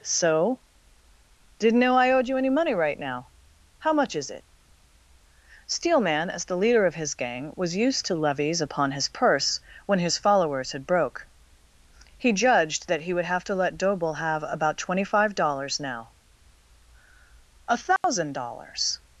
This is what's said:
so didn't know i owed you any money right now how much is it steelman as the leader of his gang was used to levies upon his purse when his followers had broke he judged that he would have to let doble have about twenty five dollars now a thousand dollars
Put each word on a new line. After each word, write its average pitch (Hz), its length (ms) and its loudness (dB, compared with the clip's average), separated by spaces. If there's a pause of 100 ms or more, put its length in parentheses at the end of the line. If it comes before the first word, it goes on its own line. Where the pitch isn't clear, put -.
so 170 560 0 (1000)
didn't 226 200 4
know 254 160 4
i 254 140 6
owed 262 180 4
you 269 80 -2
any 262 140 0
money 302 240 2
right 160 240 0
now 127 320 -8 (480)
how 311 160 0
much 285 220 0
is 139 160 -6
it - 120 -14 (1200)
steelman 185 640 2
as 175 140 -8
the 180 120 -4
leader 214 300 4
of 151 80 0
his 156 180 -6
gang 127 420 -8
was 175 200 -4
used 247 320 0
to 185 80 0
levies 151 460 0
upon 139 320 -2
his 143 160 -4
purse - 500 2 (260)
when 202 140 0
his 175 180 0
followers 165 540 0
had 135 160 -10
broke 175 400 0 (920)
he 247 160 2
judged 185 540 2
that 165 140 -2
he 175 120 -4
would 175 120 0
have 180 180 -2
to 208 120 -4
let 180 220 -2
doble 170 380 -2
have 156 260 -2
about 151 380 -2
twenty 185 240 -2
five 208 320 0
dollars 139 440 -2
now 123 340 -8 (1500)
a 240 100 2
thousand 240 560 0
dollars - 680 -8 (180)